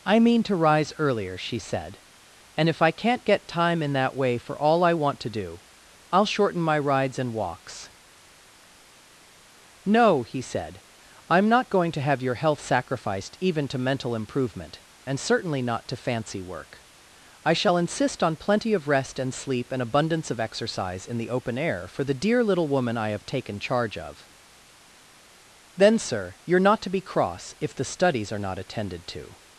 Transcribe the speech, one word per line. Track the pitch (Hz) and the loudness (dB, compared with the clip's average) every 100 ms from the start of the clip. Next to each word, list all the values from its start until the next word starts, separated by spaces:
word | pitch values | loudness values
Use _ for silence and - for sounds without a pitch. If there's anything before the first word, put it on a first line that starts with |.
"I | 185 220 | 4 6
mean | 233 233 | 8 6
to | 208 | 2
rise | 190 160 156 147 - | 4 6 4 2 0
earlier," | 147 117 92 92 | 0 2 -2 -8
she | - 113 | -6 -6
said, | - 101 80 107 - - - - - - | -4 -6 -6 -16 -20 -20 -20 -20 -10 0
"and | 160 | 0
if | 156 | 4
I | 165 | 2
can't | - 220 247 | 2 -2 0
get | - 202 - | 2 0 0
time | 170 170 170 | 0 2 2
in | 147 | 0
that | 139 131 | 0 0
way | 131 131 120 | 0 0 0
for | - - | -4 -2
all | 151 165 | 2 4
I | 180 | 4
want | 170 143 - | 4 0 -2
to | 123 | -8
do, | 107 90 85 - - - - - | -6 -8 -12 -18 -20 -20 -20 0
I'll | 180 | 2
shorten | 208 - 202 175 | 2 2 0 2
my | 160 151 | 0 2
rides | 143 135 135 127 | 2 2 0 -2
and | 127 | -4
walks." | 110 92 95 - - - - - - - - - - - - - - - - - - - - - - | -4 -4 -6 -16 -18 -18 -20 -20 -20 -20 -20 -20 -20 -20 -20 -20 -20 -20 -20 -20 -20 -20 -20 -20 -8
"No," | 190 226 233 151 | 2 6 6 4
he | 117 135 | 0 -8
said, | 117 104 80 92 - - - - - | -4 -6 -6 -14 -20 -20 -20 -20 2
"I'm | 170 214 | 4 6
not | 233 247 | 2 2
going | 190 170 | 0 0
to | 151 | -2
have | 139 135 | 0 0
your | 127 | 0
health | 120 156 147 | 0 0 0
sacrificed | - 127 - 127 113 98 - - | 0 0 0 -6 -4 -6 -8 -4
even | 185 156 139 | -2 0 -2
to | 127 | -2
mental | 127 135 123 117 | -2 -2 -2 -4
improvement; | 107 143 123 92 76 - - - - | -4 -2 -2 -4 -14 -18 -20 -16 -8
and | 139 | -6
certainly | - 240 190 143 | 0 0 0 -4
not | 123 117 - | -2 -4 -6
to | 123 | -6
fancy | - 117 107 101 | -4 -4 -6 -10
work; | 92 82 69 - - - - - - - | -10 -12 -14 -20 -20 -20 -20 -20 -20 -4
I | 156 | 0
shall | 170 202 175 | 2 2 2
insist | 175 - 277 - | 0 0 -2 0
on | 170 160 | -2 -2
plenty | - 214 226 | 0 0 2
of | 202 143 | -2 0
rest | 139 135 - | 0 0 -6
and | 131 | -6
sleep | - - 127 123 | -6 -4 -4 -2
and | 131 | -4
abundance | 117 143 160 160 - | 0 0 2 -2 -4
of | 117 | -6
exercise | 113 - 113 - 92 92 - | -6 -6 -8 -6 -6 -6 -6
in | 120 | -6
the | 113 | -4
open | 127 - 120 | -4 -4 -4
air | 160 95 98 | -4 -4 -6
for | - 135 | -6 -4
the | |
dear | 135 202 247 | 0 2 2
little | 226 175 156 | 2 2 2
woman | 139 120 117 | 2 0 -2
I | 107 | -2
have | 104 - | -4 -4
taken | 135 - 101 | -6 -6 -10
charge | - 127 117 95 | -2 -2 -2 -6
of." | 78 73 - - - - - - - - - - - - - - - - | -12 -16 -20 -20 -20 -20 -20 -20 -20 -20 -20 -20 -20 -20 -20 -20 -18 4
"Then, | 202 226 | 6 6
sir, | - 110 90 - - | 0 -6 -6 -12 0
you're | 180 | 4
not | 196 214 | 4 2
to | 196 | 0
be | 190 | -4
cross | - 165 107 85 - - | -2 0 0 -2 -14 -8
if | 147 - | -8 -4
the | |
studies | 131 - 180 131 101 | -6 0 2 2 -4
are | 104 | -6
not | 98 92 | -4 -6
attended | 95 - 101 87 - | -8 -8 -6 -8 -12
to." | - 65 - - | -14 -14 -20 -20